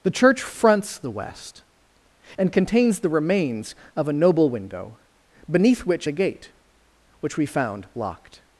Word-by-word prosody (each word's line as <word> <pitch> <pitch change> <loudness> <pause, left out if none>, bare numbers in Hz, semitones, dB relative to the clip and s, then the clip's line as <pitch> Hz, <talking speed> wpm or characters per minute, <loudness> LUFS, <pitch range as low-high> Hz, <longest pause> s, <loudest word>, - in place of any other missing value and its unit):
The 190 - +1
church 260 +7 +5
fronts 210 -2 +2
the - - -9
west - - -12 0.7
and 190 -2 +1
contains 215 +3 +3
the 185 - -1
remains 155 - -1 0.2
of 155 -1 -2
a 150 - -1
noble 165 0 +4
window, 105 -6 -10 0.5
beneath 235 +8 +3
which 175 -4 -1
a - - 0
gate, 190 +6 -4 0.7
which 150 - -6
we 150 - +1
found 120 - -4
locked. - - -10
175 Hz, 145 wpm, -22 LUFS, 150-195 Hz, 0.7 s, church